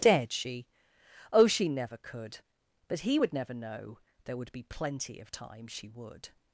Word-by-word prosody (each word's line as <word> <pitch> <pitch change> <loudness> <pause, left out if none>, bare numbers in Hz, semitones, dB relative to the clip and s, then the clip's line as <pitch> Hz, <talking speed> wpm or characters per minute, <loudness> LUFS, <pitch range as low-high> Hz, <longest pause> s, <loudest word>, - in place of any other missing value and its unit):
Dared 170 - +7
she? 125 0 -4 0.6
Oh, 220 +1 +10
she 200 -4 +3
never 125 -5 -4
could! 115 -1 -12 0.5
But 180 - -4
he 265 - +3
would 240 - +3
never 130 -3 -4
know 110 -2 -10 0.3
there - - -6
would 125 -2 -9
be 125 -1 -12
plenty 135 -2 -6
of 110 - -19
time 115 +2 -12
she 105 -2 -10
would! 115 0 -15
125 Hz, 175 wpm, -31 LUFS, 115-155 Hz, 0.6 s, Oh